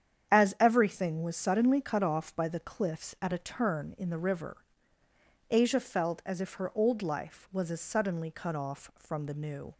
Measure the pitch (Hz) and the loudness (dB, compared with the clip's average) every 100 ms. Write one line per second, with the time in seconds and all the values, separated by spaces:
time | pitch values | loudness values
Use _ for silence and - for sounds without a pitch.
0 | _ _ _ 208 202 - 233 240 214 - | _ _ _ 6 6 6 6 6 2 0
1 | 180 160 170 170 190 196 247 277 - 208 | -4 -2 -4 -2 0 4 4 4 0 0
2 | 185 156 - - 165 170 - - 190 160 | 2 0 -4 -4 -4 -4 -10 -4 -4 -2
3 | - - 185 180 - - 226 156 151 - | -10 -6 -4 -4 -8 -2 0 0 -6 -6
4 | 180 160 180 180 147 - _ _ _ _ | -6 -2 -2 -2 -6 -14 _ _ _ _
5 | _ _ _ _ _ 226 240 262 - 190 | _ _ _ _ _ 4 4 2 0 -2
6 | 170 170 - 180 190 - 185 214 220 226 | 0 -2 -6 -4 -6 -4 -4 2 2 2
7 | 180 147 113 - - 190 170 170 - 214 | -2 -4 -6 -16 -8 -4 -4 -4 -2 0
8 | 202 170 165 - 175 156 139 139 - _ | 0 -2 -6 -6 -6 -4 -6 -8 -14 _
9 | - 151 147 147 151 143 143 | -8 -6 -4 -6 -6 -8 -10